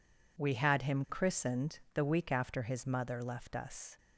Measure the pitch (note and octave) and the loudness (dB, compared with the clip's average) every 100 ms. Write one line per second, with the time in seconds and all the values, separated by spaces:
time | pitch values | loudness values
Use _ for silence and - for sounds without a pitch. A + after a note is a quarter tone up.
0 | _ - - - C#3+ A#2+ D3 C#3+ C3 C3+ | _ -20 -20 -2 0 4 4 4 4 0
1 | C#3 - F#3 - B2 B2+ D3 - - - | 0 0 0 2 0 0 0 -4 -4 0
2 | C#3+ E3 - B2+ B2+ C3+ A2+ B2+ - B2+ | 2 2 2 0 0 -2 -2 -4 -2 -2
3 | B2 B2 B2 A#2+ - B2 B2 - - - | -2 -4 -4 -6 -6 -8 -8 -12 -14 -16
4 | _ | _